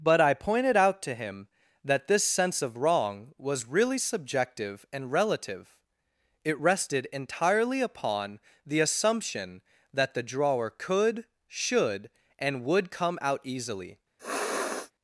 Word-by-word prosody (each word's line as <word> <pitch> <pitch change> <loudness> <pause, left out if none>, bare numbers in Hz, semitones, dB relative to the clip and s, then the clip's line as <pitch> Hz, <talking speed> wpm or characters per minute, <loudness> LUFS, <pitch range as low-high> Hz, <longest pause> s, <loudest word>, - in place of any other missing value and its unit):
But 160 +1 +6
I 145 -3 +7
pointed 245 - +1
out 195 -1 +5
to 135 -3 -4
him 100 -4 -10 0.4
that 140 -1 +1
this 205 0 +5
sense 180 -3 +3
of 125 -5 -4
wrong 120 -5 0
was 135 -3 -4
really 245 - +2
subjective 125 - -3
and 135 -2 -8
relative; 205 +8 -1 0.6
it 155 -1 0
rested 150 -5 +1
entirely 200 - +1
upon 105 - -3 0.3
the 150 +1 0
assumption 155 - +1 0.3
that 135 -1 +1
the 120 - -3
drawer 130 -2 0
could, 210 - 0 0.2
should, 110 - 0 0.3
and 135 -3 -2
would 180 +3 +2
come 175 0 -2
out 140 -1 0
easily. 120 -8 -8
140 Hz, 130 wpm, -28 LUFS, 125-190 Hz, 0.6 s, I